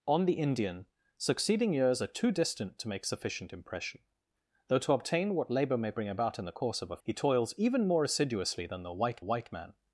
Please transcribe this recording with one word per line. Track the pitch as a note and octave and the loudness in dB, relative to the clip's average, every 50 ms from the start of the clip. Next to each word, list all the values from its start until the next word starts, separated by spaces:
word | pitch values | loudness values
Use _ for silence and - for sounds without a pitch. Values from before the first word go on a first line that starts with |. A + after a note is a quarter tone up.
| _ | _
On | - D3 E3+ F#3+ | 2 2 4 4
the | F#3 D#3+ | 2 2
Indian, | - D#3 C#3+ C3 A#2 G#2+ F#2 F2+ F2+ F#2+ _ _ _ _ _ _ | 2 2 2 2 2 0 -2 -2 -8 -12 _ _ _ _ _ _
succeeding | _ - - C3 - - - G#3+ G#3+ A#3+ G#3+ D#3+ | _ 0 0 0 2 2 2 2 2 2 2 2
years | C3+ C3 B2+ B2+ B2 | 4 4 2 2 2
are | G#2+ | -2
too | - - - - B3 | -6 -2 0 0 0
distant | F#3+ E3+ E3 - - - A2 F#2 - - | 2 2 0 0 0 -4 -6 -8 -6 -8
to | - | -6
make | A2 G2 G2 - | -6 -6 -4 -4
sufficient | - - - - G#2+ - - F#2+ F2+ - | -4 -6 -4 -4 -6 -6 -6 -8 -10 -12
impression; | F2+ F2+ - - F2 - - - - _ _ _ _ _ _ _ _ _ _ _ _ _ | -14 -10 -10 -8 -6 -6 -8 -10 -12 _ _ _ _ _ _ _ _ _ _ _ _ _
though, | _ C3 B2 | _ 2 2
to | - - C#3+ | 4 4 2
obtain | B2 - - E3 E3 F#3+ G#3 G3 | 2 2 0 0 0 0 0 0
what | D#3+ B2+ - | -2 0 0
labor | A#2+ C3+ C#3+ C3+ C3+ | 0 0 2 2 2
may | A#2 A2 G#2+ | 0 0 -2
bring | - A#2 G#2+ G2+ | -2 -4 -4 -4
about | G2+ G#2+ A#2 A2+ - - | -2 0 -2 -2 -2 -4
in | F#2+ | -8
the | F2 - | -8 -6
course | - C3+ A#2 A2 - | -4 -4 -4 -2 -4
of | G2 F#2 | -6 -6
a | B2+ - | -8 -6
he | _ - | _ -6
toils | - - - C#3+ C3 B2 A#2 - - | -4 2 2 4 4 4 2 0 0
even | - G#3 B3 B3+ C4 G#3+ | 0 0 2 2 2 4
more | F#3 F3 D#3+ D3 | 4 4 4 4
assiduously | C3+ - - D3 C3+ A#2 G2 F2+ - - - F2 | 2 2 2 2 2 2 0 -2 -2 -4 -4 -6
than | E2+ F#2 F#2 | -6 -6 -6
the | F2+ F2 | -6 -8
white | F2 F2+ A#2 A#2+ A#2 - | -2 0 0 0 0 -4
white | - G2 A3+ - - - | -2 -2 -2 -2 -2 -6
man." | - E2+ E2 - - _ _ _ | -10 -10 -10 -12 -16 _ _ _